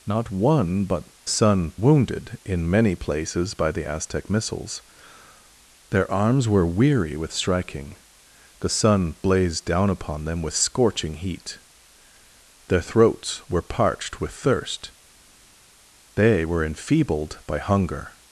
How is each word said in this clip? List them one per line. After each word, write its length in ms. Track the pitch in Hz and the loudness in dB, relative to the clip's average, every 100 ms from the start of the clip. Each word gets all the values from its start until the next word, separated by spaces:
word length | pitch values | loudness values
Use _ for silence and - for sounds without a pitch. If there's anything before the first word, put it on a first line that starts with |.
Not 260 | - 107 117 | -2 -4 -2
one 540 | 95 120 156 87 95 | 0 2 4 2 0
but 220 | 95 87 - - - | 0 -4 -6 -16 -8
sun 460 | - 110 98 82 | 2 4 4 0
wounded 640 | - 120 156 104 - - - | 2 4 6 4 -2 -8 -12
in 240 | - 90 85 | -4 -2 2
many 260 | 101 113 | 4 2
places 580 | 85 - 76 80 87 92 | 0 -2 -4 -2 -2 -4
by 180 | - 78 | -2 -2
the 140 | 78 | -2
Aztec 440 | 71 78 - 78 - | -6 -6 -6 -8 -2
missiles. 520 | 104 - - - - - - - - - - - _ _ _ _ | -2 -2 -8 -10 -14 -16 -20 -20 -20 -20 -20 -20 _ _ _ _
Their 200 | 98 92 | 0 0
arms 380 | 98 107 135 113 | 0 2 2 4
were 180 | 101 85 | 4 4
weary 480 | 87 139 135 80 | 4 2 2 -2
with 160 | 73 80 | -4 -6
striking. 640 | - - 90 87 76 71 - _ _ _ - - - | -4 -2 -2 -2 -10 -14 -18 _ _ _ -20 -20 -8
The 100 | 90 | -4
sun 460 | - 113 101 85 - | 0 4 4 0 -2
blazed 440 | 101 95 90 80 | 2 2 2 -2
down 240 | - 85 101 | -2 0 0
upon 360 | 90 - 76 | 0 -6 -8
them 160 | 78 85 | -6 -4
with 120 | 80 | -4
scorching 640 | - - - 113 - 80 | -2 -2 2 2 0 -8
heat. 440 | 78 92 82 - - _ _ _ _ - - - - _ _ - | -6 -8 -8 -12 -16 _ _ _ _ -20 -20 -20 -20 _ _ -2
Their 140 | 92 | -2
throats 680 | - 113 113 - - - - | 2 4 4 4 -8 -10 -4
were 120 | 87 | -4
parched 580 | - - 101 - - - | -2 0 0 0 -10 -8
with 120 | 76 | -8
thirst. 600 | - 143 95 - - - - _ - - _ - - _ _ _ _ _ | -2 0 0 -4 -12 -14 -20 _ -20 -20 _ -20 -20 _ _ _ _ _
They 280 | - 110 95 | 2 4 4
were 220 | 82 85 | 2 0
enfeebled 760 | 78 80 - 156 143 78 78 - - | -2 -4 0 0 2 -2 -4 -12 -8
by 120 | 78 | -6
hunger. 580 | - 98 85 69 - - _ | 0 0 0 -4 -12 -20 _